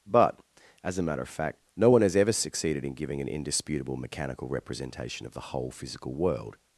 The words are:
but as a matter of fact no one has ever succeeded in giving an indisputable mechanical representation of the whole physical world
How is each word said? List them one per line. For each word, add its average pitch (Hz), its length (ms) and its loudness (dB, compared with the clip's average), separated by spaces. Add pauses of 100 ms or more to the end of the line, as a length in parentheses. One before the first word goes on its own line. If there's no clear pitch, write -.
but 104 340 6 (440)
as 90 140 -2
a 92 60 2
matter 73 180 0
of 64 80 -8
fact - 300 -4 (160)
no 110 160 8
one 123 120 8
has 95 160 4
ever 101 160 6
succeeded 71 520 -2
in 67 80 -4
giving 69 280 -6
an 67 60 -4
indisputable 69 720 -4
mechanical 64 500 -6
representation 64 800 -8
of 57 60 -14
the - 200 -10
whole 64 180 -4
physical 64 420 -12
world 65 460 -2 (180)